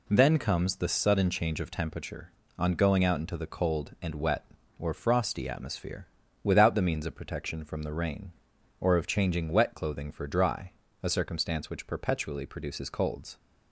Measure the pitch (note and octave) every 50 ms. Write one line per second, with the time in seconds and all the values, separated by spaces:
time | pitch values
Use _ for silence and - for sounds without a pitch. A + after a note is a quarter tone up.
0 | _ _ G#2 G#2 C3 D3+ D#3+ D3+ - A2 F#2 E2+ F2 F#2+ - _ F2 E2 - -
1 | - G#2 G2+ G2 F#2+ F2+ - - E2+ E2 D#2+ D2+ D#2+ - - - E2 D#2+ - E2+
2 | D#2 - - - C#2+ - _ _ _ _ _ - F2+ F2+ F2 - G2+ G2 G2 F#2
3 | F#2 F2+ F2 D2+ D#2+ E2+ F2 D#2 F#2 - - - F2+ E2 D#2+ D2+ D2 - - _
4 | - E2 D2+ D2 D2+ D#2 D2+ - _ _ - _ _ _ _ - - E2 D#2 -
5 | - A#2 A#2+ B2 A#2 - - - B1+ C2 B1 G1+ B1+ - - - - - - -
6 | - _ _ _ _ _ _ _ _ G#2 F#2+ G2+ G#2 A#2 F2+ G#2 F#2 F2 D#2+ D#2
7 | D2+ D#2+ - - D#2 - E2+ D2 - - - D#2+ D#2 - - D#2 D#2 D2+ D2+ E2
8 | E2+ D#2+ C#2+ - - E2+ - _ _ _ _ _ _ _ _ _ - F#2 F2+ F2
9 | D#2 - - G#2 G2 F#2 E2+ F2 E2 D#2 D#2+ G#2 A#2 - - - F2 D#2 D2 D2+
10 | C#2+ D2 - - D2 C#2+ D2+ F2+ F#2 E2+ A1 - F#2+ F#2 _ _ _ _ _ _
11 | - F2+ - F#2+ F2 - F2+ D#2+ - - E2 D#2 - - E2+ D#2+ - - F2 D#2
12 | - - C3+ - - D#2+ C#2+ C#2+ C#2 - - - C#2+ C#2+ - - C#2 - - -
13 | G2 - A#1+ C2+ C#2 - - _ _ _ _ _ _ _